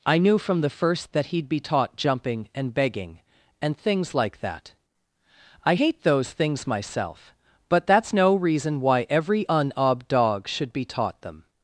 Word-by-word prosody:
I - - +5
knew 205 +5 +5
from 185 -4 -1
the 145 - +1
first 170 +3 -2
that 150 -3 0
he'd 170 -5 -4
be 155 +2 -1
taught 140 -5 -1
jumping 120 -6 -2
and 135 -3 -5
begging, 105 -12 -2 0.4
and 150 0 -2
things 195 -5 -2
like - - -1
that. - - -9 0.9
I - - +4
hate 315 +3 +1
those 135 -3 +3
things 150 -7 -2
myself, 105 -1 -6 0.3
but 175 +1 +2
that's 205 +4 +5
no 190 -1 +6
reason 155 -5 0
why 130 -2 +2
every 195 +7 +1
unob 135 -4 +1
dog 110 -7 +2
should 140 -7 -4
be 135 -2 -4
taught - - -4
them. 80 +2 -15
145 Hz, 170 wpm, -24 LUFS, 125-175 Hz, 0.9 s, no